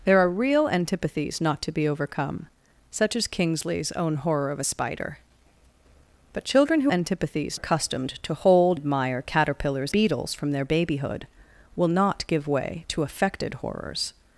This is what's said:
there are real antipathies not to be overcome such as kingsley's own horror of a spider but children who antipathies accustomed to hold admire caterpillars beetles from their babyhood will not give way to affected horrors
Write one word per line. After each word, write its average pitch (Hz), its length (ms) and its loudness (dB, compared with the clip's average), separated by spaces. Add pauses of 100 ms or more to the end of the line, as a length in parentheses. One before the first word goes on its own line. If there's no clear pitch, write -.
there 190 160 6
are 180 100 6
real 269 380 2
antipathies 170 720 -2
not 156 240 0
to - 80 -6
be 156 160 0
overcome 143 600 -4 (420)
such - 260 0
as 233 120 -2
kingsley's 165 680 -2
own 160 220 -2
horror 143 360 -2
of 143 80 -6
a 143 40 -4
spider 139 560 -6 (1120)
but - 120 -8
children 285 360 4
who 277 120 2
antipathies 170 720 -2
accustomed - 680 -4
to - 120 -4
hold 180 460 6
admire 135 480 0
caterpillars 143 720 0
beetles 202 440 2
from 147 180 -2
their 139 120 -2
babyhood 156 640 -2 (500)
will 170 120 2
not 185 380 2
give 151 200 0
way 143 420 -2
to - 140 -2
affected - 520 -2
horrors - 600 -8 (220)